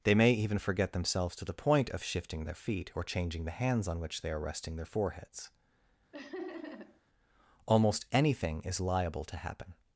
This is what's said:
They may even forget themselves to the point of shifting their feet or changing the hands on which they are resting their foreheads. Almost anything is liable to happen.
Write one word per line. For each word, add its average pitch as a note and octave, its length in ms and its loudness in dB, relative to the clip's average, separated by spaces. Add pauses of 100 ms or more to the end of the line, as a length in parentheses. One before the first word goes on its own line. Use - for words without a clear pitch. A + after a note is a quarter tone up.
They G#2 120 6
may A2+ 160 8
even G#2+ 260 2
forget F#2+ 360 0
themselves F2+ 420 0
to - 100 -10
the F#2+ 80 -6
point C#3+ 380 2
of - 120 -6
shifting E2 420 -4
their D#2+ 100 -6
feet - 380 -4
or E2+ 100 -4
changing E2+ 400 -2
the E2 140 -6
hands B2 280 2
on E2 140 -2
which E2 220 -6
they D#2+ 80 -4
are D#2 100 -2
resting D2+ 360 -6
their D#2+ 100 -6
foreheads. - 640 -4 (2250)
Almost A2 460 4
anything A#2+ 520 2
is F2+ 180 -4
liable F2+ 440 0
to - 120 -10
happen. - 360 -10 (220)